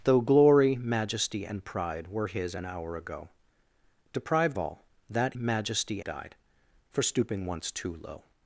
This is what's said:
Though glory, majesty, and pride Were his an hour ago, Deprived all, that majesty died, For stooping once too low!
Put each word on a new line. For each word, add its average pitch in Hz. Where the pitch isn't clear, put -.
Though 131
glory, 139
majesty, 110
and 101
pride 85
Were 104
his 90
an 90
hour 85
ago, 80
Deprived 160
all, 80
that 120
majesty 110
died, -
For 135
stooping 107
once 87
too 85
low! 78